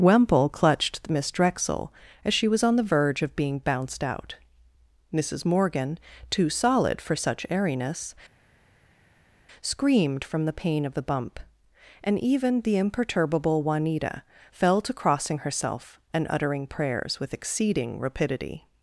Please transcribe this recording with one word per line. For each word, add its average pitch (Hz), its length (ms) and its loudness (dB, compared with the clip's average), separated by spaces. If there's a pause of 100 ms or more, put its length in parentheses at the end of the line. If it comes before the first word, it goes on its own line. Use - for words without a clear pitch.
Wemple 175 480 6
clutched - 640 0
Miss 143 180 -2
Drexel - 640 0 (320)
as 214 80 0
she - 140 0
was 214 160 2
on 233 120 4
the 233 140 0
verge 143 320 2
of 151 140 -4
being 139 240 -2
bounced 131 440 -4
out. - 340 -8 (760)
Missus 151 340 -4
Morgan, 170 540 0 (320)
too 170 180 2
solid 233 500 2
for - 160 -4
such - 360 -4
airiness, 160 640 -4 (1500)
screamed 175 640 2
from 160 220 -2
the 156 120 -4
pain 151 260 0
of 135 120 -4
the 143 80 -2
bump; 135 360 -4 (640)
and 202 140 2
even 254 440 0
the 214 160 2
imperturbable 165 840 0
Juanita 156 600 -2 (300)
fell 190 280 2
to 254 120 -6
crossing 147 460 0
herself - 600 -6 (140)
and 160 160 0
uttering 143 380 -2
prayers - 520 -4
with 139 140 -6
exceeding 139 640 -2
rapidity. 131 720 -4 (140)